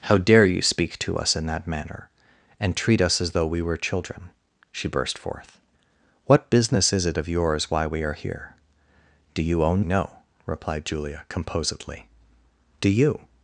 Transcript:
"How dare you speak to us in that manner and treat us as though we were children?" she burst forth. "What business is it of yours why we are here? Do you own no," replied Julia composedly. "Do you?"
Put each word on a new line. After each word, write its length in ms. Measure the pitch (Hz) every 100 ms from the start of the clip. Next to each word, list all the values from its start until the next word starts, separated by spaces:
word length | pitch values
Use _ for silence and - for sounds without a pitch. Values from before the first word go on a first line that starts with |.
"How 160 | - 104
dare 280 | 92 110
you 160 | 98 90
speak 360 | - - 82 -
to 180 | - 82
us 180 | -
in 100 | 82 80
that 200 | 80 85
manner 420 | 76 - - - _ _ _ _ _
and 160 | 101
treat 260 | 87 - 113
us 200 | 90 -
as 100 | 87
though 140 | 87
we 160 | 80 85
were 160 | 85 82
children?" 540 | - 92 87 - 90 _ _ _ _
she 160 | - -
burst 280 | 73 62
forth. 400 | - - - - _ _ _ _ _ _ _
"What 240 | - 139 -
business 420 | 117 113 101 -
is 140 | 98
it 140 | 87 80
of 80 | 80
yours 420 | 85 85 76 -
why 160 | 80
we 160 | 78 80
are 160 | 76 76
here? 380 | 50 50 - - _ _ _ _ _ _ _
Do 80 | -
you 200 | 80 85
own 200 | 78 92
no," 300 | 85 95 - - _ _ -
replied 400 | 80 - 78 -
Julia 400 | 78 73 76 -
composedly. 760 | - 85 85 76 - - - - _ _ _ _ _ _ _
"Do 100 | 101
you?" 320 | 104 143 - - _